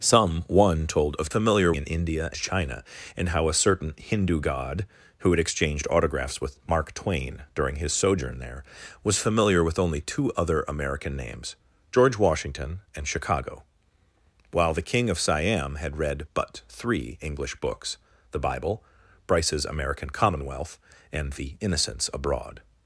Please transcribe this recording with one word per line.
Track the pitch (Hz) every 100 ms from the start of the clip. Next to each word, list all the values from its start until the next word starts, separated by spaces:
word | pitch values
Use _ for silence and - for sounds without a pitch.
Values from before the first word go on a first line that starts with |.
Some | - 117 95 82 -
one | 87 101 80 78
told | 82 76 73
of | 76
familiar | 113 110 104 90
in | 76
India | 71 82 82 78 80
China, | - - 95 73 57 - - -
and | - 87
how | 82 80
a |
certain | 78 107 92 78 -
Hindu | - 107 92 82
"god" | 73 67 65 80 98 - - _
who | 95
had | 82
exchanged | 80 - 78 73 -
autographs | 85 80 67 65 -
with | 67 - -
Mark | 82 78
Twain | - 104 80 64 - - -
during | 69 69
his | 78
sojourn | - 98 95 64 62
there | 60 65 - - - -
was | 104 101
familiar | 113 110 104 87
with | 82 80
only | 87 76
two | - - 139 -
other | 85 78 -
American | 73 69 71 - 69
names | 58 60 - - _ _ _
George | 127 127 107
Washington | 95 76 - 69 69 92 _
and | - 73
Chicago; | - - 71 64 58 _ _ _ _ _ _ _ _ _
while | 82 85
the | 82 -
King | 123 120
of | 87
Siam | - 76 90 101 69
had | 73 78 71
read | 76 71 71
but | - - - _
three | - 120 104 58 -
English | 78 71 69 -
books | 69 - - - _ _ _
the | 78
Bible, | 67 64 73 110 _ _ _ _ -
Bryce's | 87 82 76
American | - 76 69 71 69
Commonwealth, | - 110 76 69 65 - - _ - _
and | 76 71
The | - 69 -
Innocents | 104 85 - - -
Abroad. | - 69 69 - - _ _